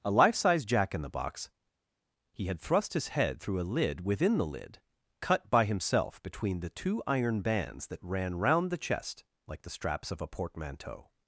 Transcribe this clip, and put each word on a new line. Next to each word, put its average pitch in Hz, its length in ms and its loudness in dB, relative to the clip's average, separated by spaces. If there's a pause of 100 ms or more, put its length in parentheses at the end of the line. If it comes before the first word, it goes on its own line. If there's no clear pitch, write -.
A 104 60 0
life 135 240 6
size 170 320 2
Jack 104 300 2
in 78 80 -2
the 67 80 -6
box, - 400 -6 (800)
he 98 140 -4
had 92 140 -2
thrust - 340 0
his 156 140 -2
head 85 340 0
through 95 180 -2
a 90 120 -2
lid 95 320 0
within 104 340 2
the 123 80 2
lid, 64 380 -8 (400)
cut - 280 2
by 117 140 6
himself 104 580 0
between 92 380 -2
the 85 80 -6
two 196 380 -4
iron 120 340 0
bands 98 460 -2
that - 180 -10
ran 92 320 -2
round 156 340 2
the 170 140 -6
chest - 400 -4 (240)
like 78 140 -10
the - 100 -12
straps - 400 -4
of 80 80 -6
a 82 60 -4
portmanteau. 76 840 -8 (200)